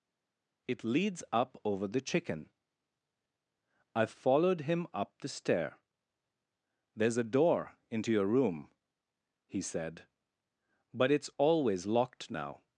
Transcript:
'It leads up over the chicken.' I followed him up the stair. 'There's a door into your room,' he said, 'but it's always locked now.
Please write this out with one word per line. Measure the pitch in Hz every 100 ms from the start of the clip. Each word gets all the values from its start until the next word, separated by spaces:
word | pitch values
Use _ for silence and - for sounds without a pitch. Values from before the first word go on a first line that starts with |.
| _ _ _ _ _ _ -
'It | 120
leads | 113 135 208 175 -
up | 113 127 -
over | 104 98 98
the | 127
chicken.' | 135 175 - 82 - _ _ _ _ _ _ _ _ _ _ _ _ _ _ 113
I | 110
followed | - 131 139 180 180
him | 143 170 170
up | - 101 _
the | 139
stair. | - - 98 76 - _ _ _ _ _ _ _ _ _ _ _ 110
'There's | 110 117
a |
door | 113 131 170 117 78 _ _
into | 113 110
your | 107 98
room,' | 123 120 80 67 _ _ _ _ _ _ _ _
he | 101
said, | - 85 82 82 - _ _ _ _ _ _ _ _
'but | 113 127
it's | 147 - -
always | 143 165 127 92 95
locked | 117 123 _ -
now. | 80 71 67 _